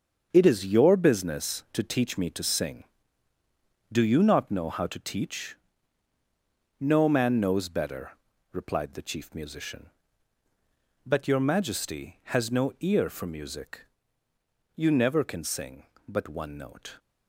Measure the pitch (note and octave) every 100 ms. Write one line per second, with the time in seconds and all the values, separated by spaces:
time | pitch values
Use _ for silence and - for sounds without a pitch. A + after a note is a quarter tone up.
0 | _ _ _ F3 F3 G#2 F#2+ G#2+ D#3 G3
1 | E3+ G#2+ F2+ D2 - - _ - G#2 -
2 | A#2+ - E2+ - F2+ - D#2+ B1 - _
3 | _ _ _ _ _ _ _ _ _ A2
4 | A2+ C3 G#3+ E3 - G2 D#2+ - F2+ F2+
5 | - G2 D3+ - - - _ _ _ _
6 | _ _ _ _ _ _ _ _ C#3 D#3
7 | D#3 C#3+ B2 A#2+ G2 G2 F2 E2+ D2 C2+
8 | C2+ - _ _ _ F2+ - E2 C#2+ -
9 | - - - E2 D2 - - - D2 _
10 | _ _ _ _ _ _ _ _ _ _
11 | C3 C#3 - C3+ C3+ F3+ D#3+ F#2+ - D2+
12 | C#2+ _ - B2+ A2+ B2 C3+ - F3+ G3+
13 | E2 - F2+ D#2 C#2+ D2 C2 - _ _
14 | _ _ _ _ _ _ _ - D#3+ C#3+
15 | A#2+ D#3 - F2 - - C2+ C#2 _ _
16 | - G#2 F2 D#2 D2+ D2 C2+ - - -
17 | _ _